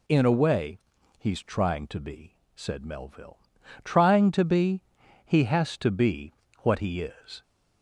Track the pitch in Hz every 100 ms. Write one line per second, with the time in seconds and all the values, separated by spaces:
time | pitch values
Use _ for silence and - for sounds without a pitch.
0 | _ 147 123 120 156 120 73 90 _ _
1 | _ _ 107 90 - - 92 76 76 92
2 | 73 80 80 _ _ - - 69 78 71
3 | 67 - - - _ _ - - - 175
4 | 175 202 202 175 170 175 185 190 _ _
5 | _ _ _ 160 117 165 165 - 117 98
6 | 120 73 73 _ _ _ 117 104 98 87
7 | 82 - - - _ _ _ _